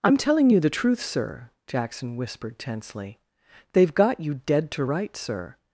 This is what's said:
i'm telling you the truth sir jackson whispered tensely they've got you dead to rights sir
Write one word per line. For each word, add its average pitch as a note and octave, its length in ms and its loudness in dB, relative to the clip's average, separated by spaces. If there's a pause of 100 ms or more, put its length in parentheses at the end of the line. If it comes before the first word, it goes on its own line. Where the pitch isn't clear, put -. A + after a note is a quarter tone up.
i'm C4+ 140 6
telling D4 320 4
you A3+ 120 6
the D#3 100 2
truth A#3+ 320 0
sir A#2+ 480 -8 (180)
jackson A#2+ 480 -6
whispered A#2 420 -10
tensely G#2+ 640 -12 (540)
they've F3+ 200 6
got G#3+ 260 2
you D3+ 160 -6 (100)
dead D3+ 260 0
to C#3+ 140 -4
rights D3+ 360 -4
sir F2+ 400 -8 (160)